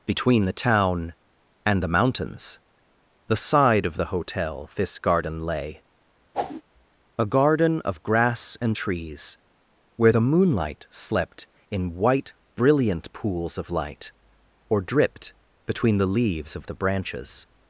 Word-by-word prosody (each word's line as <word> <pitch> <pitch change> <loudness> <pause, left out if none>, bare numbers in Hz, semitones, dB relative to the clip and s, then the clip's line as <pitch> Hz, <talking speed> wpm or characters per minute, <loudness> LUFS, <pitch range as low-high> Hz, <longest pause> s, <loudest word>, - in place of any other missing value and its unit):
Between 120 -5 +2
the 95 - -2
town 90 -8 +1 0.5
and 100 -3 +2
the - - -2
mountains, 120 +9 +1 0.7
the 110 - +1
side 125 -6 +6
of 85 - -5
the - - -2
hotel - - -5
this - - +1
garden 80 -2 -1
lay, 80 +1 -7 1.4
a 115 - +2
garden 155 +6 +3
of 90 -6 -6
grass 115 +2 +2
and 110 -3 -1
trees, 80 -8 -2 0.6
where 115 -1 +6
the 115 0 +4
moonlight 140 - +1
slept - - +1 0.2
in 90 -4 -5
white 130 +9 +1 0.2
brilliant 120 - +2
pools 85 -6 -4
of - - -8
light, - - -5 0.5
or 105 -2 +1
dripped 90 - 0 0.3
between 110 -4 +1
the 95 - +2
leaves 95 -7 0
of - - -11
the - - -10
branches. 95 -1 -2
105 Hz, 130 wpm, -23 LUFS, 90-120 Hz, 1.4 s, side